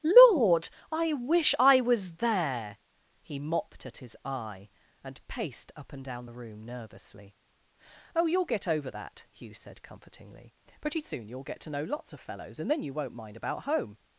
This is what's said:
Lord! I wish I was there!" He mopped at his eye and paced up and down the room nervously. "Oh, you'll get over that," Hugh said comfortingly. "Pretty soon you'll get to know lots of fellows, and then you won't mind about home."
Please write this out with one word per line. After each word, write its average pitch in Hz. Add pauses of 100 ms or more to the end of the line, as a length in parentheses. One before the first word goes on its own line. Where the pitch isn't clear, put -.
Lord! 302 (220)
I 320
wish 285
I 262
was 220
there!" 143 (440)
He 143
mopped 151
at 123
his 123
eye 110 (340)
and 135
paced -
up -
and 135
down 123
the 120
room 113
nervously. 107 (800)
"Oh, 339
you'll 349
get 208
over 147
that," -
Hugh 107
said -
comfortingly. 110 (280)
"Pretty 294
soon 120
you'll 127
get -
to 156
know 143
lots 160
of 143
fellows, 98
and 175
then 294
you 139
won't 139
mind 110
about 135
home." 147 (220)